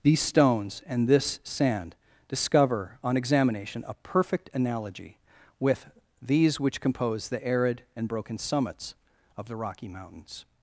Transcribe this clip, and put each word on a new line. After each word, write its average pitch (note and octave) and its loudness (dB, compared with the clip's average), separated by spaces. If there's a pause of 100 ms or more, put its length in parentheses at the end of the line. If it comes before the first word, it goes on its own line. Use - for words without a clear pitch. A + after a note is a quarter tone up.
These D3+ 6
stones A#2 2
and A#2+ 2
this C#3+ 4
sand G#2 -2 (320)
discover, B2+ 2
on B2+ 0
examination, B2 0
a G2 -10
perfect - -2
analogy A2 -4 (420)
with C3 0 (340)
these D3 2
which C#3 -2
compose A#2 -2
the B2 -6
arid B2 0 (120)
and A2+ -6
broken A2 -6
summits - -4 (420)
of G#2+ -12
the A2+ -10
Rocky A2 -8
Mountains. F2 -16 (180)